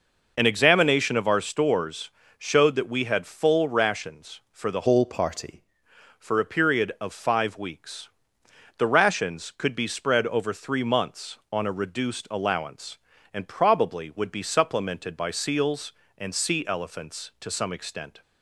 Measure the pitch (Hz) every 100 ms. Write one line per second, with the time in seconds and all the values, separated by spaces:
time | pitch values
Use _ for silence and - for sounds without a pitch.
0 | _ _ _ - 117 107 143 180 156 139
1 | - 117 104 104 - - 151 104 80 -
2 | - _ _ _ - 147 151 131 117 123
3 | 120 104 92 - 156 160 156 117 110 104
4 | - 76 - - _ - 107 95 123 123
5 | 120 - 85 - - - _ _ _ -
6 | - _ - 110 107 160 160 131 101 -
7 | 101 - - 113 110 98 98 76 - -
8 | - _ _ _ _ - - - 117 143
9 | 202 - 92 82 - - 143 120 117 -
10 | 139 120 113 117 104 101 - 135 120 123
11 | 90 - - - _ 107 104 95 95 92
12 | 123 117 - 107 101 90 76 65 - -
13 | _ _ _ 104 92 - 196 208 101 85
14 | 80 98 107 104 92 - 160 113 95 90
15 | 92 82 85 82 - 147 143 147 - _
16 | _ _ 98 - - 165 104 92 85 -
17 | 80 - - _ - - 101 87 - -
18 | 76 - _ _